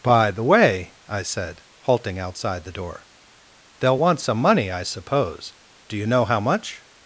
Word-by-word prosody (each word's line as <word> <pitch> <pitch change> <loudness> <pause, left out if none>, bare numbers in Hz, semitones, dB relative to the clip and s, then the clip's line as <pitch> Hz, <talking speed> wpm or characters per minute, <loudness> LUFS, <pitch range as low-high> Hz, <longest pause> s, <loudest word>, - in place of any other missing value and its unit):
"By 115 -4 +5
the 110 +4 -7
way," 95 -7 +4
I - - -5
said, - - -6 0.2
halting 115 -7 -1
outside 90 0 -6
the 95 - -14
door, 90 -2 -12 0.7
"they'll 130 0 +3
want 170 -1 +2
some 120 -3 -2
money, 115 -5 +3
I 90 0 -6
suppose. - - -4 0.3
Do 105 - -7
you 105 +1 -5
know 125 0 +3
how 115 -2 0
much?" - - -3
110 Hz, 170 wpm, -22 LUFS, 95-125 Hz, 0.7 s, By